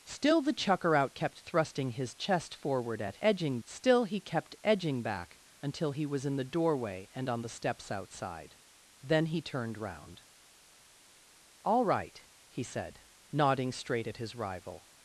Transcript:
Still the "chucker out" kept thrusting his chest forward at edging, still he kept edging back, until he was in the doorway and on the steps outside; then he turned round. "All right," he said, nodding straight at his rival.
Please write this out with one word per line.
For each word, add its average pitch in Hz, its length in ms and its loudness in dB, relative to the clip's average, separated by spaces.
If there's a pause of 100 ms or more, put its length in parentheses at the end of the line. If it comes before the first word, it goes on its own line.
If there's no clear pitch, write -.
Still 311 360 4
the 277 120 2
"chucker 175 420 4
out" 139 180 4
kept - 280 -4
thrusting 151 500 0
his 120 240 -4
chest - 400 0
forward 120 480 0
at 101 160 -4
edging, 165 440 2
still 247 400 4
he 185 160 -4
kept - 420 -2
edging 170 400 2
back, 95 380 -6 (200)
until 143 300 -2
he 147 160 -2
was 139 180 -2
in 139 120 -2
the 127 80 -2
doorway 131 680 0
and 127 160 -4
on 117 120 -2
the 113 80 -6
steps - 420 -4
outside; 90 640 -8 (480)
then 160 240 2
he 160 140 -2
turned 113 360 -6
round. 90 460 -10 (1400)
"All 226 200 4
right," 117 380 0 (260)
he - 140 -6
said, 92 380 -8 (320)
nodding 135 400 2
straight 117 340 -4
at 107 120 -8
his 117 180 -8
rival. 92 500 -8 (180)